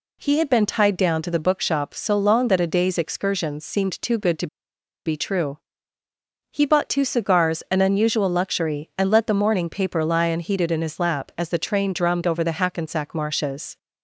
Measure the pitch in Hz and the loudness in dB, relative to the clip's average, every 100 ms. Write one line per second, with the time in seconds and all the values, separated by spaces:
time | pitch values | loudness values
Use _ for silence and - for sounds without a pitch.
0 | _ _ - 285 311 233 208 - 208 180 | _ _ 0 0 2 2 2 2 2 2
1 | 180 160 165 165 156 190 - 156 143 - | 2 2 0 0 0 -2 -2 -2 -2 -8
2 | - 208 202 226 247 185 170 180 185 175 | -2 2 4 2 2 0 2 2 0 0
3 | 160 - 196 196 156 147 - - 196 - | -4 -4 -4 -2 -4 -6 -4 -2 -2 -4
4 | - 233 180 165 - _ _ _ _ _ | -4 0 0 -2 -6 _ _ _ _ _
5 | - 156 - 190 147 143 _ _ _ _ | -6 -4 -2 -2 -2 -6 _ _ _ _
6 | _ _ _ _ _ - 285 302 - - | _ _ _ _ _ -2 2 2 2 -2
7 | 269 240 202 180 165 165 - 190 190 196 | 0 -2 2 2 2 -2 -2 2 2 4
8 | 226 220 196 175 190 - 160 147 160 - | 2 2 0 0 -2 -2 -2 -2 -6 -2
9 | 190 220 226 202 208 202 170 - 190 170 | 2 4 4 0 2 0 -2 -2 -2 0
10 | 160 165 170 165 165 190 170 160 160 - | 0 0 0 -2 -2 -2 0 0 -2 -2
11 | 175 147 - - 170 170 - 202 196 180 | -2 -2 -6 -6 -2 -2 0 -2 -2 0
12 | 175 175 170 165 165 160 185 - 160 160 | 0 0 0 0 -2 0 -4 -2 -4 -4
13 | 147 165 151 - 143 139 - - _ _ | -4 -4 -4 -4 -4 -6 -12 -18 _ _